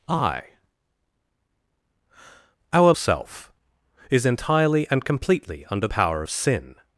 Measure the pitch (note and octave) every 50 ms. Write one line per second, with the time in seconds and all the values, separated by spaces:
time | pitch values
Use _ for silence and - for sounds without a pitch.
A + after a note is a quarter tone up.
0 | _ - F#3 D#3+ C#3 F2+ C2+ B1 - - _ _ _ _ _ _ _ _ _ _
1 | _ _ _ _ _ _ _ _ _ _ _ _ _ _ _ _ _ _ _ _
2 | _ _ _ - - - - - _ _ _ _ _ _ - F3 F3 F3 E3 -
3 | - - F2 C2+ - - - - - - _ _ _ _ _ _ _ _ _ _
4 | - - C3+ B2+ A#2 C3 B2 A#2+ - - D#3 D#3 D#3+ D3+ D3+ D3+ D3 - C#3 C3+
5 | - - D3 C3 - - F#3 - - - D#2+ D2 - - G2 G2+ G#2 G#2 - A2
6 | F#2+ E2 D#2+ D#2 D#2 - - - - D3 B2+ F2+ B1+ B1+ - _ _ _ _